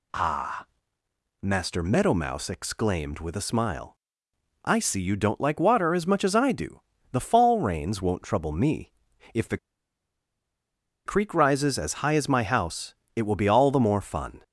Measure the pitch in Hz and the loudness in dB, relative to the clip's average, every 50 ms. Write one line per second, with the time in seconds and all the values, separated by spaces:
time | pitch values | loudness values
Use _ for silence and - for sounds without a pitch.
0 | _ _ - - 87 82 73 71 65 65 - - - _ _ _ _ _ _ _ | _ _ -4 -2 -2 -2 -2 -4 -6 -8 -10 -12 -14 _ _ _ _ _ _ _
1 | _ _ _ _ _ _ _ _ - 98 98 92 85 - - 92 85 90 117 180 | _ _ _ _ _ _ _ _ -2 -2 -2 0 -2 -2 -4 -4 0 2 2 2
2 | 208 190 123 87 76 65 65 - - - 95 - - - - - 113 107 95 82 | 2 2 2 0 -2 -4 -6 -8 -8 -10 -10 -10 -10 -12 -4 -2 0 0 0 -2
3 | 73 71 76 78 80 82 87 101 - - - 113 113 110 78 62 57 - _ _ | -4 -6 -8 -8 -8 -8 -6 -6 -6 -2 -2 -2 -2 -2 -4 -8 -10 -16 _ _
4 | _ _ _ _ _ _ _ _ _ _ _ _ - - 185 233 - - - 98 | _ _ _ _ _ _ _ _ _ _ _ _ -2 0 0 0 0 -2 -2 -2
5 | 90 90 104 101 107 104 - - - 143 151 - 156 202 247 233 180 160 175 180 | 0 0 0 2 2 0 0 2 -2 -2 0 2 2 2 4 4 2 0 0 0
6 | 160 175 196 196 - 190 185 220 269 277 240 - 78 - - - _ _ _ _ | 0 0 0 0 0 0 2 2 2 2 0 -2 -6 -10 -10 -18 _ _ _ _
7 | _ _ - 127 - - - 233 240 240 240 220 160 104 85 78 71 90 110 92 | _ _ -4 -4 0 4 4 6 6 6 4 2 2 0 0 0 -2 -4 -4 -2
8 | 95 90 90 - - - 113 95 78 78 76 82 127 156 131 - - _ _ _ | 0 -2 -2 -2 -4 -4 -4 -2 -2 -2 -2 0 0 0 0 -2 -8 _ _ _
9 | _ _ _ _ - - _ 113 - - 107 - _ _ _ _ _ _ _ _ | _ _ _ _ -20 -4 _ -4 -2 -2 -6 -8 _ _ _ _ _ _ _ _
10 | _ _ _ _ _ _ _ _ _ _ _ _ _ _ _ _ _ _ _ _ | _ _ _ _ _ _ _ _ _ _ _ _ _ _ _ _ _ _ _ _
11 | _ - - 196 208 208 - 170 147 135 143 139 147 147 123 110 - - - - | _ -2 -2 -2 -2 0 2 2 4 4 4 2 0 -2 -2 -2 -4 -6 -6 -4
12 | - 147 151 156 135 135 135 123 113 95 127 117 90 80 - - - - _ _ | -2 0 0 0 2 2 0 0 2 0 0 0 0 -2 -6 -10 -12 -14 _ _
13 | _ _ _ 117 110 101 107 85 104 98 104 120 139 139 131 143 120 104 101 101 | _ _ _ -6 -2 -2 0 0 2 4 6 6 6 6 4 4 4 4 2 0
14 | - - - 78 67 60 - - - _ | -2 -4 -6 -6 -6 -8 -12 -18 -20 _